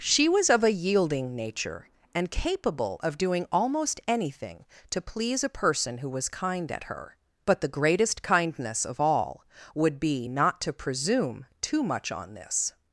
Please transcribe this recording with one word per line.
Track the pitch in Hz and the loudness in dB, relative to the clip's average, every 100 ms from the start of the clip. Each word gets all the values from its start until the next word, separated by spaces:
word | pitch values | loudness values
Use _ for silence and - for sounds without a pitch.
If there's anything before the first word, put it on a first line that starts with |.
She | - - 311 | 2 4 6
was | 392 370 | 4 6
of | 240 | 6
a | 220 | 6
yielding | 196 180 202 165 143 127 | 2 2 4 4 0 -2
nature | 123 110 - 87 80 - _ _ | -4 -6 -4 -6 -8 -14 _ _
and | 175 175 | -4 -2
capable | - 330 381 226 143 107 92 | -2 -2 -2 -2 -2 -4 -2
of | 160 151 | -4 -2
doing | 185 180 175 | 0 0 0
almost | 175 247 302 302 - - | 0 0 0 -2 -4 -2
anything | 233 160 - 104 82 - - - | 0 -2 -6 -14 -14 -20 -20 -8
to | - | -8
please | - 220 233 254 | -6 -4 -2 -2
a | 277 | -2
person | - 180 147 120 120 | 0 0 2 -2 -4
who | 139 | -6
was | 131 127 | -4 -4
kind | - 185 180 160 | -4 -4 -4 -4
at | - | -8
her; | - - - _ _ _ | -8 -12 -12 _ _ _
but | - 180 | 2 2
the | 143 | 2
greatest | 139 151 175 220 - | 2 4 4 2 0
kindness | - 180 170 147 120 110 | 2 2 2 -4 -6 -4
of | - 123 | -4 0
all | 151 139 76 65 _ - - | 2 2 0 -8 _ -20 -10
would | 151 160 139 | 0 0 2
be | 160 135 | -2 -2
not | 120 135 165 - | -2 2 0 0
to | - | -6
presume | - 143 131 147 254 147 107 131 _ | -4 -4 -2 0 2 0 -6 -16 _
too | - 302 | -2 0
much | 233 117 - | 0 -2 -2
on | 85 92 | -8 -8
this. | 104 80 - - _ _ | -14 -6 -4 -4 _ _